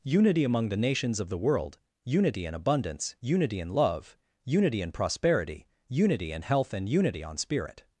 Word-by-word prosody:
Unity 175 +3 +5
among 115 -4 +1
the 100 - -3
nations 120 -1 0
of 100 -5 -5
the 90 - -4
world, 85 - 0 0.3
unity 140 - +1
in 80 - -8
abundance, 130 - -1
unity 140 - 0
in 85 -1 -7
love, - - 0 0.3
unity 160 - +2
in 85 -2 -6
prosperity, - - 0 0.2
unity 130 - +1
in 80 0 -7
health 135 +6 0
and 100 -1 -4
unity 150 - +1
on 75 0 -11
spirit. - - -4
120 Hz, 175 wpm, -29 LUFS, 90-155 Hz, 0.3 s, Unity